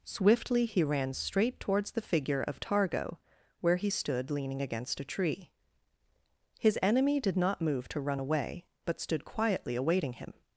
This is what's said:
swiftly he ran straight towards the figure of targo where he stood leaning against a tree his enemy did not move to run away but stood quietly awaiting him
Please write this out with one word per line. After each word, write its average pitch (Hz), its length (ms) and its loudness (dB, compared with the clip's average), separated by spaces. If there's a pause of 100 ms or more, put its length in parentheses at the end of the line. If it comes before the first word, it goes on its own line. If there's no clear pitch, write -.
swiftly 233 600 4
he 190 180 2
ran 139 300 0
straight 214 460 -2
towards 202 320 0
the 214 100 -2
figure 139 420 0
of - 160 -6
targo - 600 0 (400)
where 175 160 4
he 190 140 0
stood 131 420 -2
leaning 135 320 -2
against 123 380 -4
a 147 40 -4
tree 175 460 -4 (1080)
his 214 240 4
enemy 269 380 2
did 185 160 0
not 180 260 0
move 143 280 0
to 151 100 -2
run 139 200 -2
away 135 480 -2 (200)
but - 140 -4
stood - 240 -2
quietly 208 520 -2
awaiting 143 380 0
him - 200 -12 (240)